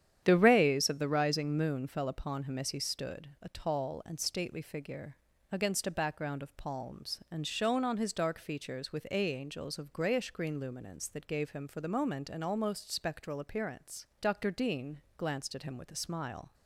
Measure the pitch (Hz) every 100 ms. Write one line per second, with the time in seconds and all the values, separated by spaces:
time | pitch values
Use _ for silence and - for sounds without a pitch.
0 | _ _ - 180 220 240 147 139 - 143
1 | 143 147 147 151 147 151 160 135 139 151
2 | 135 131 147 139 139 131 135 143 - -
3 | 131 - 147 143 - - 165 143 135 156
4 | - 160 - - 175 - - 151 143 135
5 | 143 - _ _ _ 190 202 190 190 170
6 | 156 - 151 139 139 - 151 135 123 135
7 | - - - 165 151 - 220 254 254 214
8 | 220 - 165 165 - 147 - 131 135 156
9 | - 196 196 131 143 - 143 - 143 -
10 | 170 254 - - 160 147 131 123 107 90
11 | - 151 - 151 147 143 143 - 160 226
12 | 285 139 143 160 165 214 214 202 - -
13 | 170 151 - 143 143 214 202 123 - -
14 | - _ 208 202 208 180 254 143 135 147
15 | - - 165 143 - 135 147 123 - 156
16 | - 165 131 85 - _